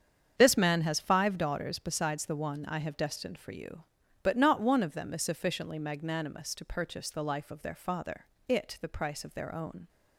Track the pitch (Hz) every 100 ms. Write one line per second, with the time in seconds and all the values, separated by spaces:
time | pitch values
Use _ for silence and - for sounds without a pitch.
0 | _ _ _ - 262 - 175 170 160 151
1 | - 190 202 185 151 143 - - - -
2 | 160 151 - 151 151 143 147 156 151 147
3 | 147 - - - - - - 165 - _
4 | _ _ 190 240 294 285 220 269 175 160
5 | - 156 - 160 180 - 170 160 151 147
6 | 160 160 151 - 147 - - - 165 -
7 | - 160 151 143 - 156 - 165 - 180
8 | - - - _ - 247 - - 156 -
9 | 151 147 147 - - 165 165 180 170 _
10 | _